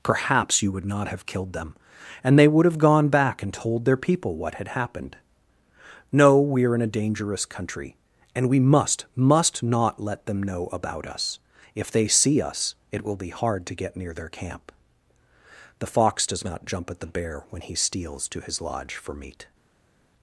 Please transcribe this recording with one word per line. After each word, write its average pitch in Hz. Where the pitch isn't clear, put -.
"Perhaps -
you 98
would 92
not 101
have -
killed 92
them, 82
and 139
they 147
would 156
have 165
gone 151
back 139
and 101
told 117
their 131
people 135
what 82
had -
happened. 71
No, 139
we 135
are 120
in 120
a 113
dangerous 107
country, 73
and 123
we 135
must 131
must 143
not 117
let 104
them 101
know 92
about 82
us. -
If 104
they 113
see 139
us -
it 107
will 104
be 92
hard 98
to -
get 92
near 90
their 80
camp. -
The -
fox -
does -
not 87
jump 87
at 87
the -
bear 80
when 87
he -
steals 80
to -
his -
lodge 67
for -
meat." 69